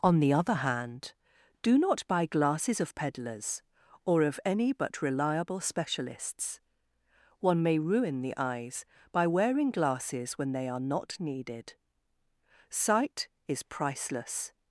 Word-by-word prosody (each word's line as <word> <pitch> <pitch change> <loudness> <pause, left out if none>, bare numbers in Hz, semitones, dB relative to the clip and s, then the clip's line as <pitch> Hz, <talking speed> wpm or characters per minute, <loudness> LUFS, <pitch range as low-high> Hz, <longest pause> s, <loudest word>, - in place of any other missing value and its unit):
On 180 -3 +7
the 140 -2 +6
other 170 +5 +3
hand, 120 -1 -2 0.5
do 245 +1 +7
not 345 +6 +3
buy 175 -3 +3
glasses 155 +7 +2
of 165 - -3
peddlers 120 -7 -4 0.4
or 170 -3 +5
of 145 -3 0
any 225 +7 +2
but 180 - -4
reliable 150 +6 0
specialists. 155 -7 -3 0.8
One 180 -3 +4
may 165 -1 +4
ruin 160 - +1
the 130 - -3
eyes 125 -2 -4 0.3
by 175 -1 +4
wearing 240 - +3
glasses 135 - -1
when 135 -2 -1
they 130 0 -3
are 125 0 -4
not 135 +8 -3
needed. 130 -8 -7 1.0
Sight 285 - +2 0.2
is - - -2
priceless. - - -4
155 Hz, 130 wpm, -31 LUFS, 130-185 Hz, 1.0 s, On